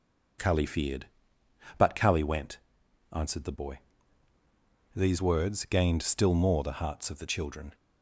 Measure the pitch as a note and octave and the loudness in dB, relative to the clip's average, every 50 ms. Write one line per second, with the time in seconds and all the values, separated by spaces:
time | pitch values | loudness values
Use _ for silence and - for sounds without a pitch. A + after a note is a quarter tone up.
0 | _ _ _ _ _ _ _ - - G2+ E2+ D#2 D2 - - D#2+ D2 C#2 C2+ C2 | _ _ _ _ _ _ _ -4 0 2 2 2 0 -2 -2 -4 -4 -4 -6 -8
1 | - _ _ _ _ _ _ _ _ _ _ _ - - - - G#2 - - - | -10 _ _ _ _ _ _ _ _ _ _ _ -20 -20 2 2 2 2 2 2
2 | A2+ G#2+ F2+ D#2+ D2+ D2 D#2 D#2 C#2+ - - - _ _ _ _ _ _ _ _ | 4 4 4 4 2 0 -2 -4 -6 -10 -16 -20 _ _ _ _ _ _ _ _
3 | _ _ - D#2+ D#2 - - - C#2 - C#2+ - C#2+ C#2 C2 - _ _ _ _ | _ _ -6 -4 -4 -4 -6 -6 -8 -8 -8 -8 -10 -10 -10 -14 _ _ _ _
4 | _ _ _ _ _ _ _ _ _ _ _ _ _ _ _ _ _ _ _ G2+ | _ _ _ _ _ _ _ _ _ _ _ _ _ _ _ _ _ _ _ 0
5 | F#2+ F#2+ F2+ E2+ F#2 F2+ E2+ D#2 E2 G2+ G#2 - - _ - F#2 F2+ F2 E2+ E2 | 2 2 2 2 2 2 2 2 2 0 -2 -6 -6 _ 2 4 4 4 2 2
6 | - - - - G#2+ F#2 F2 E2+ F2+ F#2+ F2 D2+ C2+ C2+ C#2 - E2+ D2+ D2 - | 0 -2 0 2 4 4 4 4 4 4 2 2 0 -4 -6 -4 -6 -6 -6 -8
7 | - - D#2+ - D#2 D2 - - D#2 D2 C#2 D2+ C#2+ D2 - _ _ _ _ _ | -10 -10 -10 -10 -8 -8 -6 -6 -6 -8 -8 -12 -14 -14 -16 _ _ _ _ _